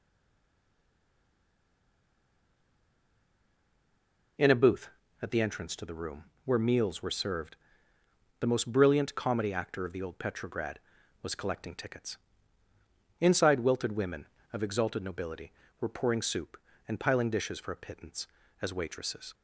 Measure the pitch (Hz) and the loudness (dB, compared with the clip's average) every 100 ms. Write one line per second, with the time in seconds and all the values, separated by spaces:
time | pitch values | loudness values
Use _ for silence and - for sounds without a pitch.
0 | _ _ _ _ _ _ _ _ _ _ | _ _ _ _ _ _ _ _ _ _
1 | _ _ _ _ _ _ _ _ _ _ | _ _ _ _ _ _ _ _ _ _
2 | _ _ _ _ _ _ _ _ _ _ | _ _ _ _ _ _ _ _ _ _
3 | _ _ _ _ _ _ _ _ _ _ | _ _ _ _ _ _ _ _ _ _
4 | _ _ _ - 143 127 127 - - _ | _ _ _ 2 6 8 6 6 -8 _
5 | _ _ 110 117 110 - 85 - 85 82 | _ _ -2 0 0 -2 -10 -10 -8 -6
6 | 82 73 - _ - 120 113 123 104 85 | -6 -8 -16 _ 0 2 4 4 2 -2
7 | 90 - 104 85 76 - _ _ _ _ | -6 -4 -4 -4 -6 -16 _ _ _ _
8 | _ _ _ _ 120 117 123 120 139 143 | _ _ _ _ 0 0 2 6 8 6
9 | 143 - 131 117 107 92 87 - 90 92 | 0 -2 0 0 0 -2 -6 -6 -6 -6
10 | 92 85 104 - 92 85 76 - _ _ | -8 -6 -8 -6 -8 -6 -6 -10 _ _
11 | _ _ - - 101 87 87 - - - | _ _ -10 -6 -4 -4 -8 -12 -14 -14
12 | - - _ _ _ _ _ _ _ _ | -14 -16 _ _ _ _ _ _ _ _
13 | _ _ 170 175 160 139 120 131 113 104 | _ _ 4 6 6 6 2 2 0 -2
14 | 95 78 - _ _ 107 104 104 110 110 | -4 -6 -12 _ _ -4 -2 0 0 -2
15 | 95 87 85 80 80 _ - _ 117 - | -6 -6 -8 -8 -14 _ -20 _ -8 -2
16 | 123 117 - 95 78 - _ _ - 107 | 0 0 -2 -4 -6 -16 _ _ -8 -2
17 | 143 131 117 104 - 85 - 90 - 85 | 2 2 2 0 -4 -8 -8 -10 -10 -14
18 | 80 - - _ _ _ 95 90 82 - | -12 -12 -14 _ _ _ -6 -4 -6 -6
19 | - - - - | -8 -8 -16 -18